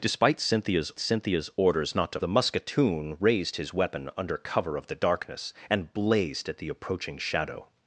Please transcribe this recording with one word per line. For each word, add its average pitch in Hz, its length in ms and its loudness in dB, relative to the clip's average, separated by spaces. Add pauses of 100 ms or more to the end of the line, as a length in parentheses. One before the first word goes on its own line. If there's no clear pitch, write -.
Despite 123 380 2
Cynthia's 95 580 0
Cynthia's 87 580 0
orders 80 380 4
not 85 180 0
to - 80 -4
the 85 60 -2
musketoon 87 920 0
raised 101 380 2
his 73 160 -6
weapon 80 440 -2
under 90 200 -4
cover 80 400 -2
of 69 100 -8
the - 80 -6
darkness - 580 -2 (160)
and 98 240 0
blazed 104 540 2
at 80 120 -8
the 78 100 -6
approaching - 480 -6
shadow. 71 500 -4 (200)